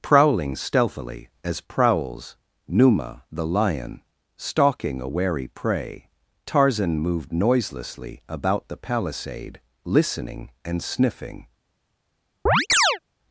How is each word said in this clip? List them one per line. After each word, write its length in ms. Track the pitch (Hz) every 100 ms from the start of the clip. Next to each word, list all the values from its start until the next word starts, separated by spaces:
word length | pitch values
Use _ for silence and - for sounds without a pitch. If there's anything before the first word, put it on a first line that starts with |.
Prowling 540 | - 143 151 107 73
stealthily 720 | 65 - 131 120 - 60 57 58 _
as 180 | 87 80
prowls 720 | _ - 123 90 65 58 - - _ _ -
Numa, 560 | 90 131 95 58 58 _
the 140 | 76
lion, 560 | 82 95 107 73 58 55 _ _ _
stalking 640 | _ - - 143 - 78 65
a 80 |
wary 440 | 65 78 92 78 64
prey, 600 | - 113 90 58 53 _ _ _ _
Tarzan 540 | - 151 139 107 90 78
moved 340 | 82 85 71
noiselessly 920 | 85 107 127 - 65 - - 60 58 -
about 400 | 78 95 101 _
the 80 | 87
palisade, 840 | - 120 85 71 - 58 55 52 _ _
listening 680 | 87 117 165 - 62 57 58 _
and 180 | - 87
sniffing. 680 | - - 127 - 58 52 52 _ _ _ _ _ _ _ _ _ - 659 698 1077 784 440 _ _ _